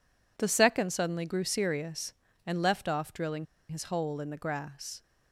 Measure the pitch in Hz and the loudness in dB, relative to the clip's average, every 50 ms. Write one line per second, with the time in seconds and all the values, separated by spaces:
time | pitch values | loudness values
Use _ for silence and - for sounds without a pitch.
0 | _ _ _ _ _ _ _ - 220 202 - - 220 233 - - 202 185 - - | _ _ _ _ _ _ _ -2 0 2 6 8 8 8 8 4 0 0 0 0
1 | 175 170 170 170 170 165 - 185 185 - - 220 202 180 156 147 151 165 160 - | 0 0 0 -2 -2 -2 -2 -2 0 0 0 0 2 2 0 -2 -4 -6 -8 -8
2 | - - - _ _ _ _ _ _ 170 175 170 170 180 202 - - 175 151 147 | -8 -10 -10 _ _ _ _ _ _ -4 -2 4 4 4 2 2 0 -2 -2 -2
3 | 156 - - - 165 156 156 156 160 - _ _ _ - 160 156 - - 180 170 | -2 -6 -6 -4 -4 -2 -2 -4 -8 -10 _ _ _ -10 -8 -8 -6 -2 -2 0
4 | 160 151 147 143 147 147 147 143 - 160 147 143 143 143 139 - - - - - | 0 0 -2 -4 -4 -6 -6 -4 -4 -2 -2 -2 -4 -8 -12 -12 -12 -12 -12 -12
5 | _ _ _ _ _ _ | _ _ _ _ _ _